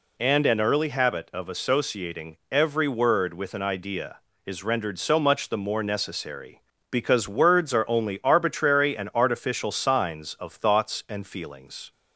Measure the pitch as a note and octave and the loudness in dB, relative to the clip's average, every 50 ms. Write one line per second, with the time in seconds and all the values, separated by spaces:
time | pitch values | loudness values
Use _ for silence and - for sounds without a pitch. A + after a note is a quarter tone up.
0 | _ _ _ _ A#2+ B2+ C#3+ D3 D3 C3+ A2+ G#2+ G#2+ A2+ C3+ D3+ D#3+ D3+ B2 C3+ | _ _ _ _ 2 2 4 4 4 4 4 4 4 2 2 2 0 -2 0 2
1 | B2+ B2 F#2 E2+ E2 _ - F#2 F2+ F2+ F2+ - - - C3 D3 C3+ - - G2+ | 2 2 2 -2 -8 _ -8 -8 -6 -6 -8 -6 0 0 0 0 0 -4 -6 -6
2 | F2+ F2 E2+ E2 D#2 D#2+ D#2 _ _ _ B2 C#3+ D#3 D3+ C#3+ D#3 D3+ C#3+ B2 A2 | -6 -6 -6 -8 -10 -12 -14 _ _ _ 0 2 2 2 0 0 0 0 2 2
3 | A#2+ A#2+ A2 G2+ F#2 F2 F2 E2+ G2 F#2 - G2+ G2 G2 G2 F#2 F2 G2+ G2 F2 | 4 4 4 4 2 0 -2 -6 -8 -6 -4 -4 -2 -2 -2 -4 -4 -6 -6 -6
4 | D2+ C#2 - - _ _ _ _ _ - F#2+ F2 F#2 G#2+ A#2 A2+ G2+ G#2+ F#2+ - | -6 -8 -12 -18 _ _ _ _ _ -10 -8 -6 -2 -2 -2 0 -2 -4 -6 -6
5 | - - D3+ D#3+ D3+ C#3+ C#3 - - - A#2 G#2 G2 G2+ G#2+ A2 G#2+ G2+ G#2 G#2 | 0 2 2 4 4 2 2 2 0 -6 -4 -4 -2 -2 -2 -2 0 -2 -2 -2
6 | - - - - - D#2 C#2+ C#2 C2+ C2+ - _ _ _ _ _ _ _ - A#2+ | -4 -6 -8 -10 -10 -10 -10 -10 -12 -16 -18 _ _ _ _ _ _ _ -4 -2
7 | A#2 - C3 A#2+ G#2 G#2 G2 A#2+ D#3 E3+ F3+ F3+ E3 C3+ B2 A2+ G#2+ - A#2 A#2 | 2 4 2 2 2 -2 0 4 6 6 6 4 2 2 0 0 2 2 0 0
8 | A2 G#2 G2 G2 - C3 D3+ E3+ D#3+ D#3+ - - D#3+ D3 C#3+ C#3+ C#3+ D3 C3 F#2+ | 0 0 -4 -2 2 2 4 4 2 0 -2 0 2 2 4 4 2 0 -2 -4
9 | G2 G#2+ - A#2 B2 B2+ A#2+ - - C3 A#2+ - - G#2+ - - - C3 C3+ B2 | -8 -4 2 2 2 2 2 -2 -2 -4 -4 -2 -4 -4 -4 0 0 2 2 2
10 | G2 E2+ D#2+ D#2 D#2 - - _ F2+ E2 - - - G#2+ G#2 G#2+ G#2+ - - - | 2 0 -4 -8 -10 -12 -12 _ -12 -12 -10 -2 2 4 4 4 2 0 -8 -10
11 | - - G#2+ G2+ F#2+ - - F#2+ E2 D2 C#2+ C2+ C2 C2+ - - - - _ _ | -8 -8 -8 -8 -8 -8 -8 -8 -8 -8 -10 -16 -16 -16 -16 -16 -16 -18 _ _
12 | _ _ _ | _ _ _